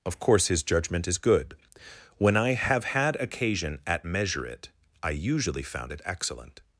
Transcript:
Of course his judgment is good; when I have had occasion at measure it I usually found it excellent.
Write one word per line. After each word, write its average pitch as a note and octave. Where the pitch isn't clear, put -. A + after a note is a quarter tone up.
Of -
course G#2+
his F2
judgment E2+
is F2
good; F#2+
when G#2
I A#2+
have B2+
had C#3+
occasion G2+
at E2+
measure F2
it A#1+
I E2
usually D#2+
found B1+
it C#2+
excellent. B1+